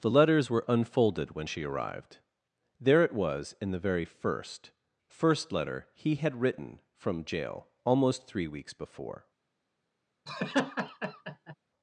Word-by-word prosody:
The - - +2
letters 150 -2 +7
were 115 -1 +2
unfolded 115 -3 +2
when 75 0 -7
she 80 +1 -5
arrived. 70 -1 -6 0.6
There 145 +7 +8
it - - -2
was 75 -8 -2
in 100 -2 -3
the 90 - -3
very 90 -3 0
first 85 - -6 0.3
first 160 0 +1
letter - - -3
he 155 -1 0
had 140 -5 -2
written 130 -1 -2
from 80 - -4
jail - - -6 0.2
almost 130 +1 +3
three 95 -10 -4
weeks 75 -2 -11
before. - - -12
120 Hz, 125 wpm, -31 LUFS, 85-140 Hz, 0.6 s, There